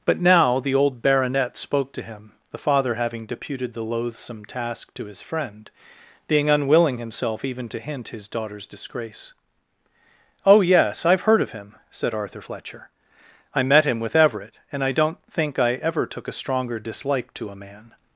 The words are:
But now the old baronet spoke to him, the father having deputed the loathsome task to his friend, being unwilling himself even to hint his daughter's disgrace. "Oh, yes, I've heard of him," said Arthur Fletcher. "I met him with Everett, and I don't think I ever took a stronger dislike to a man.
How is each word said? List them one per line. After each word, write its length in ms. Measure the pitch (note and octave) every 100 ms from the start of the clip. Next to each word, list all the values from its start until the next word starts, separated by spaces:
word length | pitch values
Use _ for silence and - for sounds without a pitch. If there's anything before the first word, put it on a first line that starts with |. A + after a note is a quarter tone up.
But 140 | - D#3+
now 400 | F3 F3+ C3+ B2+
the 160 | C3+
old 260 | C3+ C#3+ B2
baronet 560 | C3+ C3+ B2+ C3+ B2 -
spoke 360 | - C#3+ C3+
to 80 | -
him, 320 | G#2+ G#2 G#2+ _ _
the 60 | A#2
father 360 | - C#3 B2+ A2+
having 300 | A#2+ A2+ A2
deputed 480 | B2 - C3 B2
the 100 | A2+
loathsome 600 | A2+ A#2 A#2+ A#2 - A2+ G#2+
task 480 | B2+ A#2+ A#2 -
to 120 | - G#2+
his 160 | G2
friend, 480 | - D#3+ B2 G#2 G#2+ _ - - - _ -
being 220 | D3+ D3
unwilling 500 | D3 C#3 D#3+ D#3+ B2
himself 440 | A#2 - A#2+ A2
even 240 | C3+ B2 A#2+
to 100 | A2+
hint 300 | A#2 C#3 A2+
his 180 | A2 G2+
daughter's 380 | A#2 A2 G#2 -
disgrace. 680 | G2+ - B2+ A2+ - - _ _ _ _ _ _ _ _ _ _ _ G3
"Oh, 160 | G#3
yes, 440 | F3 F3+ A2 - E3
I've 160 | F#3
heard 200 | - A3
of 100 | B2+
him," 240 | A2 G#2 - _
said 220 | - B2
Arthur 280 | A2 G#2 G#2+
Fletcher. 520 | - G2+ - - - _ _ _ - _ _
"I 80 | C#3+
met 220 | C3 D3
him 140 | D3+ A#2
with 160 | A2+
Everett, 440 | D#3+ D#3 G#2 G#2 _ _
and 140 | C#3+
I 60 | C3+
don't 260 | C3+ D#3 E3+ _
think 280 | - D3+ C3+
I 160 | A#2+
ever 300 | B2+ D#3+ D#3+
took 240 | A#2+ - A#2
a 40 |
stronger 460 | - - C3 B2 A2+
dislike 540 | A2 G#2 C3+ C3+ -
to 140 | - G#2
a 80 | G2+
man. 380 | G2 G2+ A#2 _ _